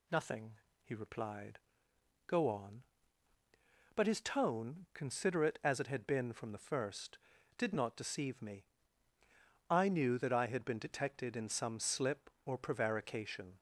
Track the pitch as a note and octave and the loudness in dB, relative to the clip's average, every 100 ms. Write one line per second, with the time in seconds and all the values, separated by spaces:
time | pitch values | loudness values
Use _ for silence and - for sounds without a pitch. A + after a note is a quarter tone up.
0 | _ E3 - A#2 A2 A2 _ _ _ A2 | _ -2 0 -6 -6 -16 _ _ _ -8
1 | G#2+ - A2 G#2 G#2 G#2 _ _ _ _ | -6 -4 -4 -4 -12 -16 _ _ _ _
2 | _ _ - F3 C#3+ G2+ G2 A2 - _ | _ _ 0 2 2 -2 -6 -14 -18 _
3 | _ _ _ _ _ _ _ _ _ - | _ _ _ _ _ _ _ _ _ 2
4 | G#3+ A3 - C#4 A3+ A2+ A#2 D#3+ F#3+ - | 4 4 0 2 2 2 -4 -8 -14 -8
5 | C#3 - F#3+ F3 D#3 - D3 C3 C#3 C3+ | -6 0 0 4 2 2 0 0 -2 -4
6 | - C3+ B2 A2+ A#2 G#2 - C#3+ G#2 - | 0 0 0 -6 -8 -10 -4 -2 -2 -6
7 | - - _ - _ - A#3+ F3 A#2 - | -14 -16 _ -20 _ -4 0 2 0 -2
8 | A#2 - C#3 A#2+ G#2+ G2 _ _ _ _ | -6 -2 -4 -4 -10 -10 _ _ _ _
9 | _ _ _ - - _ _ E3+ G3 F3 | _ _ _ -20 -20 _ _ 6 6 6
10 | B2+ B2 C3 A#2+ A#2+ B2+ G#2+ A2 - - | 4 4 4 4 2 0 -2 -4 -4 -2
11 | C#3 - B2 A#2 A2 - A#2+ A2+ - - | -4 -2 -4 -4 -4 -2 -2 -2 -2 2
12 | C3 C#3+ - _ - B2+ - A#2+ A2 A2 | 2 0 -8 _ -6 -4 -2 2 2 2
13 | - A#2 G#2 - F#2 F#2+ | -2 -6 -4 -8 -10 -14